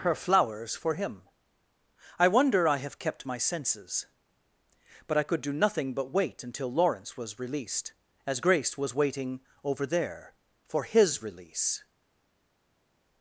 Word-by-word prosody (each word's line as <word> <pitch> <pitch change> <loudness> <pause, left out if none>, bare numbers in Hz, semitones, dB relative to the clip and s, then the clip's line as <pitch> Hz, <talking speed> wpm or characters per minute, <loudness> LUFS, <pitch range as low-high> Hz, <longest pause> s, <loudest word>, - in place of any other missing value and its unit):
Her 175 -3 +2
flowers 115 - +2
for 160 -1 -1
him! 190 - -5 1.0
I 180 - +7
wonder 205 - +5
I 145 -2 +4
have 140 +1 -8
kept - - -5
my 125 -1 -4
senses. 145 +2 0 1.0
But 155 - +1
I 150 - +4
could 160 +2 -2
do 145 - -3
nothing 155 -4 +1
but 135 0 -3
wait 185 -3 -1
until 125 +1 -6
Lawrence 150 - +1
was 110 -4 -8
released, 125 - -4 0.3
as 135 -2 -1
Grace 170 -4 +3
was 140 -3 -2
waiting 135 -2 -1 0.2
over 140 0 -2
there 175 0 -3 0.3
for - - -2
his 185 - +5
release! 90 -6 -2
140 Hz, 140 wpm, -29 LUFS, 125-170 Hz, 1.0 s, I